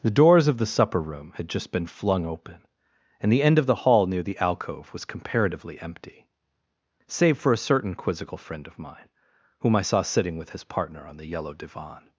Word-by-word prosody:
The 115 - +2
doors 155 +7 +7
of 145 -5 +2
the 115 - 0
supper 105 -3 +1
room 80 +1 -10
had 85 - -8
just - - -6
been 90 -2 -3
flung 95 0 -2
open, 80 0 -11 0.6
and 105 - 0
the 125 +5 +4
end 150 +1 +5
of 155 - +4
the 130 -3 +3
hall 115 -6 +6
near 90 -1 -3
the 100 - -7
alcove 90 -1 -4
was - - -9
comparatively - - -4
empty, 85 0 -15 0.8
save 160 -5 +2
for 135 - +2
a 115 - +3
certain 125 -8 0
quizzical - - -6
friend 75 -3 -12
of - - -20
mine, - - -16 0.5
whom 115 -2 +3
I 100 - +2
saw 95 - +1
sitting 85 -2 -1
with 80 - -13
his - - -12
partner - - -7
on 75 - -18
the 80 - -15
yellow 80 -1 -8
divan. - - -15
95 Hz, 205 wpm, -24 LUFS, 85-125 Hz, 0.8 s, doors